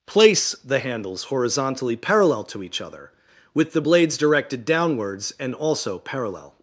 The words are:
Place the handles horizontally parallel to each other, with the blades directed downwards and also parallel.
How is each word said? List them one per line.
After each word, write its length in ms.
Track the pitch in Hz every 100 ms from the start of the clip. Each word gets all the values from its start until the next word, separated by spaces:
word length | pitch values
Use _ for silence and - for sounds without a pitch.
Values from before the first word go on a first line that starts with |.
Place 500 | - 202 220 175 - -
the 160 | 131 135
handles 460 | 131 117 98 92
horizontally 680 | - 135 120 139 135 131 127
parallel 480 | 117 - 214 185 117
to 180 | 98 104
each 180 | 90 -
other, 300 | 87 76 71 _ _ _ _
with 200 | 147 160
the 80 | 160
blades 380 | 147 175 165 -
directed 480 | 151 147 143 127
downwards 680 | 110 160 170 127 101 98 101 -
and 140 | 131
also 460 | 123 156 147 113 90
parallel. 560 | - 135 113 85 71 _